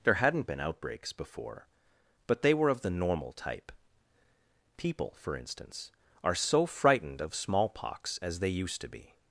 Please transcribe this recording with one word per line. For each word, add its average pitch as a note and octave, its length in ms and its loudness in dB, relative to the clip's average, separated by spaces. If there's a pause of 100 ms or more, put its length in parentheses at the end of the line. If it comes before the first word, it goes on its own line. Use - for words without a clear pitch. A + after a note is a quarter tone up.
There C#3 120 6
hadn't C#3+ 320 2
been C#2 120 -6
outbreaks C#2 540 -6
before, - 540 -12 (600)
but - 140 2
they C#3+ 120 6
were D3+ 160 4
of B2+ 120 0
the G2+ 80 -2
normal F2 440 0
type. - 380 -8 (1040)
People, - 380 -4
for - 200 -6
instance, - 560 -12 (320)
are F3 120 2
so E3+ 300 4
frightened D#2+ 560 4
of D#2+ 140 -6
smallpox - 840 -2
as F2 200 -6
they F#2+ 100 0
used F#2 320 -4
to B1 80 -10
be. A1+ 240 -18 (160)